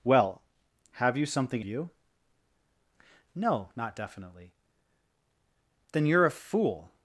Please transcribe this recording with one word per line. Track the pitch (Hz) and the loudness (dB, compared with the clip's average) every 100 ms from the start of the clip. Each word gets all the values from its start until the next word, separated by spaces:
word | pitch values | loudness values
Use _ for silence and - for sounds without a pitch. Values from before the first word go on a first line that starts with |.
"Well, | 117 131 95 95 _ _ _ _ _ | 6 4 4 -4 _ _ _ _ _
have | - 123 | -2 0
you | 131 | 0
something | 147 143 127 123 | -4 -2 -4 -6
view?" | 98 120 170 _ _ _ _ _ _ _ _ _ _ _ - - _ | -6 -8 -10 _ _ _ _ _ _ _ _ _ _ _ -20 -20 _
"No, | 170 226 131 92 - | -4 0 0 -4 -8
not | 117 - | -8 -8
definitely." | 107 - 90 90 90 _ _ _ _ _ _ _ _ _ _ _ _ _ _ | -12 -12 -18 -18 -20 _ _ _ _ _ _ _ _ _ _ _ _ _ _
"Then | 156 151 | 0 2
you're | 170 170 | 4 4
a | |
fool!" | - - 208 170 87 87 _ | 0 -4 0 0 -2 -14 _